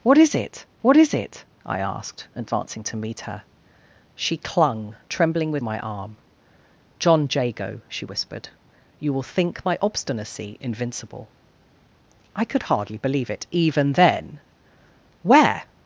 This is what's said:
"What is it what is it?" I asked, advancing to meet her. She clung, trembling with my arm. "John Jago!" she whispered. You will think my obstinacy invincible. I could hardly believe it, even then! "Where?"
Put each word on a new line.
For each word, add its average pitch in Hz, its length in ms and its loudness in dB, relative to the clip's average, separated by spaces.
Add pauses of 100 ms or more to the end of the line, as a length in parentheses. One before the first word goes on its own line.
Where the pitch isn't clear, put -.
"What 269 140 8
is 311 160 8
it - 320 -4 (160)
what 262 140 6
is 311 160 8
it?" - 320 -6 (220)
I 95 140 -4
asked, 98 540 -6
advancing 113 500 -6
to - 120 -8
meet 110 240 -8
her. 104 220 -10 (760)
She - 220 -4
clung, 110 580 0 (120)
trembling 160 440 0
with 143 120 -2
my 110 160 -4
arm. 104 380 -10 (800)
"John 156 300 4
Jago!" 107 580 -4
she - 180 -10
whispered. - 460 -10 (500)
You 147 140 -2
will 135 80 -2
think - 440 -4
my 175 160 -2
obstinacy 107 760 -6
invincible. 113 720 -8 (1040)
I 208 80 0
could - 200 -2
hardly 107 340 -2
believe 135 320 -2
it, - 220 -6
even 151 420 2
then! 131 460 2 (840)
"Where?" 170 420 4 (220)